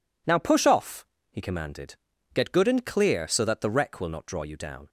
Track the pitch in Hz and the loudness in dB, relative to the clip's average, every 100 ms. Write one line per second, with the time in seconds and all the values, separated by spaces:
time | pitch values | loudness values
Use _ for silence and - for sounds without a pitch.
0 | _ _ - 170 - 302 285 151 - - | _ _ 0 0 4 4 6 4 2 -16
1 | _ _ _ - 101 87 76 71 69 - | _ _ _ -10 -6 -6 -6 -10 -14 -16
2 | _ _ _ - 123 175 196 254 240 - | _ _ _ -4 0 2 4 2 -2 0
3 | 202 98 80 - 110 107 110 120 131 - | 2 0 -2 0 0 0 0 0 -2 -4
4 | 85 80 - 87 76 76 76 65 71 | -6 -6 -8 -8 -8 -10 -12 -12 -16